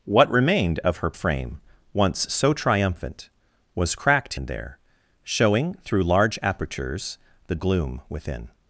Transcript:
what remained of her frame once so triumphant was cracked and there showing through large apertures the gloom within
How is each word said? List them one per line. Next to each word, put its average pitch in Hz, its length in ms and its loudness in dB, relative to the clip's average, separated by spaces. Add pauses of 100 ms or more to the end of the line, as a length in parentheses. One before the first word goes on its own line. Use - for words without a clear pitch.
what 113 260 6
remained 127 480 2
of - 180 0
her 82 140 -2
frame 65 500 -4 (320)
once 95 400 0
so 143 200 0
triumphant 101 800 -2 (440)
was 90 220 0
cracked - 380 0
and 67 120 -8
there - 320 -10 (460)
showing 120 520 0 (100)
through 98 180 0
large 98 380 2
apertures 76 760 -6 (300)
the 90 80 -2
gloom 78 540 -2
within 62 400 -8 (200)